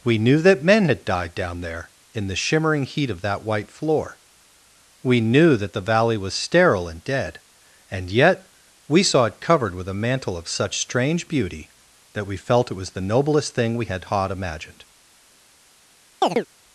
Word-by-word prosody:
We 120 -3 +2
knew 125 +7 +4
that 190 +2 +5
men 200 +3 +6
had - - 0
died 85 -2 -3
down 85 -2 -6
there 85 +1 -10 0.2
in 110 -5 -6
the 95 - -6
shimmering 155 - +1
heat 140 0 -4
of 90 -5 -10
that 100 0 -4
white 105 -1 -4
floor, 155 0 -3 0.9
we 125 -2 +3
knew 135 +6 +5
that 105 -1 -7
the 110 - -5
valley 110 +3 +2
was 95 -3 -6
sterile 170 - +3
and 80 0 -14
dead, 135 -4 -4 0.5
and 95 -2 -8
yet 185 - +4 0.4
we 165 +6 +5
saw 185 -4 +4
it - - -7
covered 155 - +2
with 90 +1 -11
a 95 - -7
mantle 115 -2 -3
of 85 - -13
such - - -2
strange 155 +8 -1
beauty 90 - -5 0.4
that 105 -1 -7
we 100 -1 -7
felt 125 +5 +1
it - - -8
was 95 -1 -10
the 95 - -9
noblest 145 +8 0
thing 115 -2 0
we 115 -2 -4
had 95 -3 -7
hod 95 -1 -2
imagined. 90 -5 -10
115 Hz, 180 wpm, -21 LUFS, 95-150 Hz, 0.9 s, men